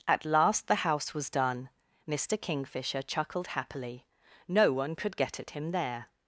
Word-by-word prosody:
"At - - +4
last 155 +7 +5
the 210 - +3
house 150 -4 +1
was 145 -4 -3
done. 130 -1 0 0.4
Mister 150 +8 0
Kingfisher 135 -6 -3
chuckled 155 +6 -3
happily. 125 -2 -6 0.4
No 210 +4 +6
one 135 +4 -2
could 205 +4 -4
get 135 -2 -1
at - - -13
him 155 +2 -5
there. 125 -10 -2
150 Hz, 160 wpm, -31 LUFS, 130-165 Hz, 0.4 s, No